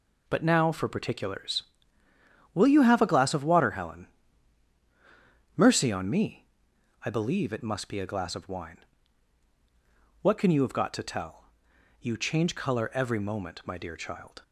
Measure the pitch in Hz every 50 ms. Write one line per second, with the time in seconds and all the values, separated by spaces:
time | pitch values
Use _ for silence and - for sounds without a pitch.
0 | _ _ _ _ _ _ 143 - 156 160 170 165 160 165 151 - - 110 - 101
1 | - - 117 - - 95 95 - - - - - - _ _ _ _ _ _ _
2 | _ _ _ _ _ _ _ _ _ _ _ 165 214 277 277 302 262 233 240 226
3 | 233 - 165 135 131 135 - 147 135 156 170 170 139 107 92 98 87 82 82 85
4 | 90 _ _ _ _ _ _ _ _ _ _ _ _ _ _ _ _ _ _ _
5 | _ - - _ _ _ _ _ _ _ _ - 185 254 - - 151 123 101 92
6 | 92 95 127 202 208 - - - _ _ _ _ _ _ _ _ _ _ _ _
7 | - 120 104 117 104 117 - 202 160 101 110 - - 110 107 95 - _ 104 101
8 | 95 87 101 98 90 87 - 101 - - 95 92 85 80 85 _ _ _ _ _
9 | _ _ _ _ _ _ _ _ _ _ _ _ _ _ _ _ _ _ _ _
10 | _ _ _ _ - 180 214 - - 185 160 139 135 113 - 117 104 - - -
11 | 107 - - 104 85 80 - - _ _ _ _ _ _ _ _ _ _ _ _
12 | - 123 113 104 - - - 160 165 175 - - - 139 127 120 113 - - 131
13 | 131 120 120 107 101 101 107 107 92 82 - - - - 92 87 - 87 80 -
14 | - - 87 - - - _ - _ _